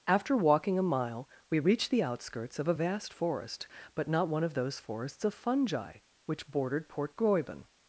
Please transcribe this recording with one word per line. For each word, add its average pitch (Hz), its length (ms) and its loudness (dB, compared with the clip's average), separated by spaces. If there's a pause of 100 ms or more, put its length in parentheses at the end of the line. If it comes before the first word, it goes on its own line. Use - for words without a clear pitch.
After 202 280 4
walking 180 440 4
a 190 40 2
mile 127 460 0 (200)
we 160 100 2
reached 185 320 2
the 233 120 2
outskirts 120 560 -6
of 147 80 0
a 175 60 2
vast 175 400 -2
forest, 127 560 -4 (280)
but 147 120 -2
not 165 200 2
one 156 160 0
of 160 100 -2
those 135 260 -2
forests 117 440 -8
of 208 100 0
fungi 233 640 -2 (320)
which 156 220 -6
bordered 139 360 0
Port - 280 -6
Gräuben. 165 480 2 (240)